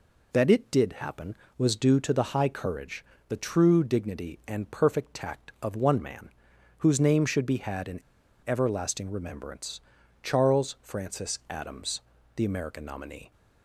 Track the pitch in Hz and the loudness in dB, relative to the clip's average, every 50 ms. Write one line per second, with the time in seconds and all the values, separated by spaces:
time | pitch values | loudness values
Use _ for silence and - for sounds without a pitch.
0 | _ _ _ _ _ _ - 123 127 151 214 233 - _ - 135 117 92 - - | _ _ _ _ _ _ 2 4 6 6 6 4 4 _ 2 2 2 2 -2 -10
1 | - 73 - - 80 92 107 _ - _ _ - 127 120 107 107 - 131 135 139 | -10 -10 -10 -10 -12 -12 -12 _ -18 _ _ 0 0 0 0 4 4 6 6 4
2 | - - 139 131 120 - - 139 139 139 - - - 95 82 71 71 - - - | 4 2 0 0 0 0 0 0 0 0 -2 -4 -6 -6 -6 -6 -10 -12 -14 -16
3 | _ _ - _ _ _ 110 104 - - - 170 170 170 175 170 151 117 123 117 | _ _ -20 _ _ _ -8 -8 -8 -2 4 6 6 8 8 6 4 2 0 0
4 | 104 107 92 90 87 82 - _ _ - 107 104 104 - - - 156 151 - 147 | 0 -2 -8 -6 -8 -10 -10 _ _ -8 -6 -6 -6 -8 0 4 4 4 4 2
5 | - _ _ - - 85 73 _ _ - _ _ - 107 101 110 123 143 143 110 | -6 _ _ -10 -10 -10 -10 _ _ -20 _ _ -8 -6 -4 2 2 2 2 2
6 | 73 67 - - - - _ _ _ _ _ _ _ _ _ _ - 160 143 131 | -2 -6 -14 -14 -18 -20 _ _ _ _ _ _ _ _ _ _ 2 4 4 6
7 | 147 147 151 156 151 135 - 147 131 123 135 123 - 110 98 95 92 92 90 - | 4 4 4 4 2 2 0 -2 0 0 -2 -2 -2 -6 -6 -6 -6 -8 -10 -12
8 | _ _ _ _ _ _ _ _ _ - 127 117 131 120 104 95 90 - - - | _ _ _ _ _ _ _ _ _ -4 0 0 0 0 0 -2 -4 -4 -6 -6
9 | 98 95 101 101 87 85 73 71 - 69 - - - - - - _ _ _ _ | -8 -8 -6 -8 -8 -8 -10 -10 -12 -12 -12 -12 -12 -12 -12 -14 _ _ _ _
10 | _ _ _ _ - - - 131 131 135 135 139 131 - - _ _ - - 104 | _ _ _ _ -6 0 2 4 4 4 4 2 0 -2 -10 _ _ -10 -10 -8
11 | 95 92 - - 98 - - - _ - - 78 73 71 67 65 - - - - | -8 -8 -10 -10 -8 -8 -8 -10 _ -10 -10 -10 -8 -10 -12 -10 -8 -8 -8 -8
12 | _ _ _ _ _ _ _ - 113 101 95 92 82 76 - 76 76 71 69 69 | _ _ _ _ _ _ _ -2 -2 -2 -2 -4 -6 -8 -10 -12 -12 -10 -10 -12
13 | 69 69 69 69 - - _ _ _ _ _ _ | -12 -14 -14 -18 -18 -20 _ _ _ _ _ _